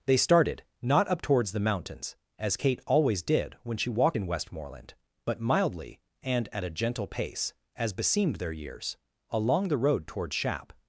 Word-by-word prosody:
They 135 Hz, -1 st, +5 dB
started, 170 Hz, +3 st, +5 dB, 0.2 s
not 145 Hz, +10 st, +4 dB
up 185 Hz, -2 st, 0 dB
towards 125 Hz, -8 st, +3 dB
the 105 Hz, -, -3 dB
mountains, 100 Hz, -5 st, -2 dB, 0.2 s
as 105 Hz, -3 st, 0 dB
Kate 135 Hz, -3 st, +1 dB
always 135 Hz, -, +4 dB
did -, -, 0 dB
when 115 Hz, -2 st, -4 dB
she 120 Hz, -, 0 dB
walked 120 Hz, +4 st, +3 dB
in 100 Hz, -4 st, -2 dB
Westmoreland, 80 Hz, -3 st, -7 dB, 0.3 s
but -, -, -2 dB
mildly, -, -, 0 dB, 0.2 s
and 125 Hz, -4 st, -1 dB
at 105 Hz, -3 st, -4 dB
a 90 Hz, -, -3 dB
gentle 115 Hz, +5 st, -2 dB
pace, -, -, -3 dB, 0.2 s
as 115 Hz, -3 st, -2 dB
beseemed 195 Hz, -, +2 dB
their 90 Hz, -2 st, -4 dB
years, 80 Hz, -2 st, -7 dB, 0.3 s
along 125 Hz, -, +2 dB
the 150 Hz, -, +2 dB
road 135 Hz, -, +2 dB
towards -, -, -5 dB
Shap. -, -, -2 dB
115 Hz, 175 wpm, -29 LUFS, 100-140 Hz, 0.3 s, They